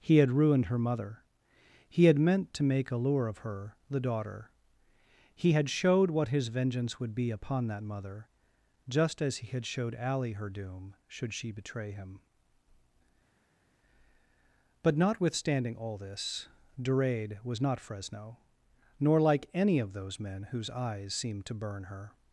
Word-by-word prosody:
He 160 Hz, -, +7 dB
had 140 Hz, -4 st, +8 dB
ruined 145 Hz, -2 st, +5 dB
her 120 Hz, 0 st, -1 dB
mother; 115 Hz, -3 st, -3 dB, 0.6 s
he 175 Hz, 0 st, +6 dB
had 160 Hz, -3 st, +9 dB
meant 180 Hz, +6 st, +3 dB
to 145 Hz, -, -1 dB
make 135 Hz, -2 st, +2 dB
a 125 Hz, -, -2 dB
lure 130 Hz, 0 st, +1 dB
of 105 Hz, -3 st, -8 dB
her, 105 Hz, -1 st, -9 dB
the 140 Hz, -1 st, -2 dB
daughter; 110 Hz, -3 st, -4 dB, 0.9 s
he 175 Hz, -1 st, +4 dB
had 150 Hz, -2 st, +3 dB
showed 185 Hz, +5 st, +5 dB
what 155 Hz, -1 st, 0 dB
his 140 Hz, -4 st, +1 dB
vengeance 125 Hz, 0 st, -2 dB
would 115 Hz, -4 st, -5 dB
be 120 Hz, 0 st, -1 dB
upon 120 Hz, +3 st, -3 dB
that 105 Hz, 0 st, -6 dB
mother, 105 Hz, +1 st, -10 dB, 0.6 s
just 155 Hz, +4 st, +2 dB
as 140 Hz, -5 st, -1 dB
he 115 Hz, -, -12 dB
had 125 Hz, -3 st, -6 dB
showed 120 Hz, 0 st, -4 dB
Allie 125 Hz, -1 st, -2 dB
her 105 Hz, 0 st, -8 dB
doom 95 Hz, -1 st, -12 dB
should 120 Hz, -5 st, -8 dB
she 115 Hz, +2 st, -6 dB
betray 105 Hz, +1 st, -10 dB
him. 95 Hz, -1 st, -14 dB, 2.6 s
But 165 Hz, -2 st, +4 dB
notwithstanding 160 Hz, -, +1 dB
all 110 Hz, -1 st, -7 dB
this, 100 Hz, 0 st, -6 dB, 0.3 s
Durade 125 Hz, -5 st, 0 dB
was 120 Hz, -1 st, -5 dB
not 135 Hz, -3 st, +1 dB
Fresno, 105 Hz, +2 st, -12 dB, 0.6 s
nor 155 Hz, +2 st, +6 dB
like 150 Hz, -3 st, +4 dB
any 185 Hz, -3 st, +4 dB
of 105 Hz, -6 st, -4 dB
those 95 Hz, -1 st, -9 dB
men 100 Hz, -2 st, -9 dB
whose 115 Hz, -5 st, -5 dB
eyes 105 Hz, -6 st, -5 dB
seemed 105 Hz, -6 st, -4 dB
to 120 Hz, -, -8 dB
burn 105 Hz, -3 st, -8 dB
her. 100 Hz, +2 st, -13 dB
120 Hz, 160 wpm, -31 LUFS, 105-140 Hz, 2.6 s, had